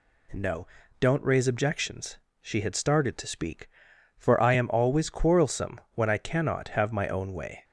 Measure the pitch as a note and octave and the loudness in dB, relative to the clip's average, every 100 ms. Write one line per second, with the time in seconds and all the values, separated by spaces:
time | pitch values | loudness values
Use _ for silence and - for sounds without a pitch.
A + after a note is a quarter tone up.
0 | _ _ _ G2 G2 E2+ F#2 - _ _ | _ _ _ -6 -4 -4 -10 -20 _ _
1 | B2+ C#3+ - C3 B2+ A#2+ C#3 - - - | 2 4 2 2 2 0 -4 -2 -8 -8
2 | - - _ _ - G#2+ G2 - - D3+ | -14 -16 _ _ -6 -4 -2 -2 2 2
3 | B2+ - - - E2 - - _ - _ | 0 -6 -12 -8 -8 -10 -20 _ -20 _
4 | _ _ - A#2+ A#2+ B2+ B2 A2+ B2 D3 | _ _ 2 4 6 4 2 2 2 2
5 | D#3 - D#3+ F3 C#3 - - A#2 _ - | -2 0 4 4 4 0 -8 -10 _ -2
6 | A2 G#2 - E3 D3+ F#2 - - G#2+ G#2+ | 0 0 -2 -2 -2 -4 -4 -2 0 -2
7 | F#2+ F#2+ F#2+ F2+ A#1 - _ | -2 -4 -4 -8 -10 -12 _